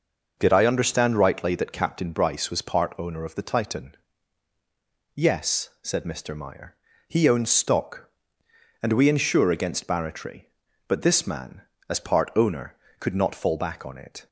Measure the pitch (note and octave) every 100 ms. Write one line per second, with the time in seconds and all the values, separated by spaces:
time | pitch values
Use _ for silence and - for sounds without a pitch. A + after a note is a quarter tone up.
0 | _ _ _ _ F#2+ F#2 A2+ B2+ A#2+ -
1 | A#2+ A2 F#2+ - F2+ F2 - - - -
2 | F2 E2 E2 D2+ - F2 - F2 E2+ -
3 | F2 E2 D#2+ - - B2 G#2+ - C2+ _
4 | _ _ _ _ _ _ _ _ _ _
5 | _ - D#3 E2+ - - - _ - F2+
6 | E2 D#2 - D2+ C#2 C2 A1+ _ _ _
7 | _ E3 D3+ A#2+ A2+ - - F#2+ - -
8 | - _ _ _ _ _ _ _ A2+ A2
9 | C#3+ D3 - E3 G2 E2+ F#2 - - F2
10 | D#2+ - - - _ _ _ _ _ F2
11 | F3 E3+ - C#2+ B1 F#2+ _ _ _ F2
12 | - F2 D#2+ G#2 A2+ D2+ - _ _ _
13 | A2 F#2+ G2 - F#2 D#2 E2+ E2 C#2+ C2
14 | - - -